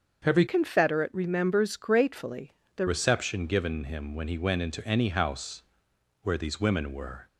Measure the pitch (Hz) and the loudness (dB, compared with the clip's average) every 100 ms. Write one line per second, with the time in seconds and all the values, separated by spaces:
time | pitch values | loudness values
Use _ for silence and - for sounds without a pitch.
0 | _ _ 156 156 175 359 320 - 160 156 | _ _ 2 4 4 2 2 2 2 0
1 | 156 185 175 175 185 202 214 - - 226 | -2 -4 -2 0 2 2 0 -4 2 4
2 | 269 - 123 127 139 _ _ - 190 85 | 4 -2 -10 -10 -12 _ _ -4 -2 2
3 | - 120 - 101 82 98 85 78 71 78 | 2 2 0 -4 0 0 0 -4 -6 -6
4 | 73 73 80 85 92 90 85 - 107 110 | -6 -6 -4 -2 0 0 -2 -6 -2 0
5 | 113 87 78 - - - _ _ _ _ | 2 2 0 -2 -10 -14 _ _ _ _
6 | _ _ 101 82 80 - 107 90 71 67 | _ _ -4 -2 -2 0 2 2 -2 -8
7 | 65 65 - | -10 -14 -18